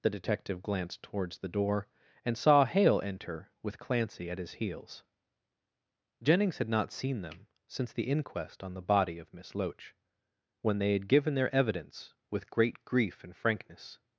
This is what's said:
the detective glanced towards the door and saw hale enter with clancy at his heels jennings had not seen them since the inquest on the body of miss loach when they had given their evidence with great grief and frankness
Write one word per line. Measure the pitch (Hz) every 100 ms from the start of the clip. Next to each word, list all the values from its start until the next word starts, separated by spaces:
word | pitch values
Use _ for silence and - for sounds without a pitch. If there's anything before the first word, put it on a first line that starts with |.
the | 110
detective | 98 - 104 - 90
glanced | 98 98 87 -
towards | - 101 90 -
the | 90
door | 98 101 104 - _ _ _
and | 123 117
saw | 156 143
hale | 131 196 185 104
enter | 101 92 - 80 - _
with | 110 -
clancy | - 120 113 - 87
at | 90
his | 85
heels | - 104 80 - - _ _ _ _ _ _ _ _ _ _ _ _
jennings | 117 180 202 -
had | 110
not | 113 -
seen | - 131 123
them | 87 92 101 _ _
since | - 123
the | - 113
inquest | 147 143 90 85 -
on | 92
the | 92
body | 90 101 90 85
of | 80
miss | 85 -
loach | 98 92 - - _ _ _ _ _ _ _
when | 110 101
they | 101
had | 101 98
given | 143 143 135
their | 131
evidence | 135 123 92 73 - - _ _
with | 101 -
great | - 113 -
grief | - 123 104 -
and | 90 -
frankness | 113 107 - 82 - - _